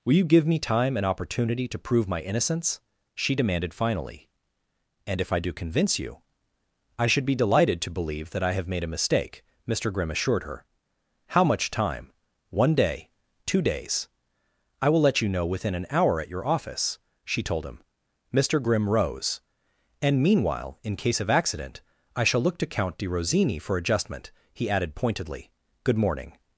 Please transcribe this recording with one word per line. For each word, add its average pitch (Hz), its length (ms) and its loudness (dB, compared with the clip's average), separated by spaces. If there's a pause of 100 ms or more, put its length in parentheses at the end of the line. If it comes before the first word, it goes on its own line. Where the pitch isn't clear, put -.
"Will - 100 4
you 180 120 6
give 156 220 6
me 165 100 2
time 123 400 2
and 101 80 0
opportunity 120 600 -2
to - 100 -8
prove 117 300 2
my 90 140 -2
innocence?" 160 600 -2 (320)
she - 220 -2
demanded 90 360 0
finally. 80 600 -4 (760)
"And 92 160 -2
if 90 100 -2
I 90 80 2
do 87 140 -4
convince 107 460 -2
you?" 57 240 -10 (720)
"I 120 80 2
should 131 200 2
be 135 100 0
delighted 117 460 4
to - 100 -6
believe 78 400 -4
that 92 100 -4
I 90 120 0
have 90 140 -2
made 90 160 -2
a 80 100 -4
mistake," - 500 -2 (240)
Mister 113 240 -2
Grimm 92 180 -2
assured 98 340 -2
her. 69 220 -12 (600)
"How 180 160 2
much 131 260 2
time? 80 440 -4 (360)
One 127 240 4
day? 87 380 0 (340)
Two 196 160 2
days?" 78 460 -4 (720)
"I 135 60 2
will 160 140 4
let 139 200 4
you 110 60 0
know 92 180 2
within 92 300 -2
an 90 140 -4
hour 135 320 2
at 71 80 -8
your 90 180 -6
office," - 520 -4 (260)
she - 180 -4
told 80 220 -2
him. 64 180 -12 (480)
Mister 135 300 2
Grimm 113 260 2
rose. 85 540 -2 (600)
"And 143 220 2
meanwhile, 82 580 0
in 104 140 -4
case - 240 -2
of 95 100 -2
accident, 98 520 -2 (340)
I 120 80 0
shall 120 160 2
look 160 200 0
to 156 80 -2
Count 95 300 -2
di 101 100 -4
Rosini 90 520 0
for 98 160 -2
adjustment," 90 560 -2 (220)
he 113 160 -4
added 90 260 0
pointedly. 78 560 -4 (320)
"Good 117 140 2
morning." 85 420 -2 (200)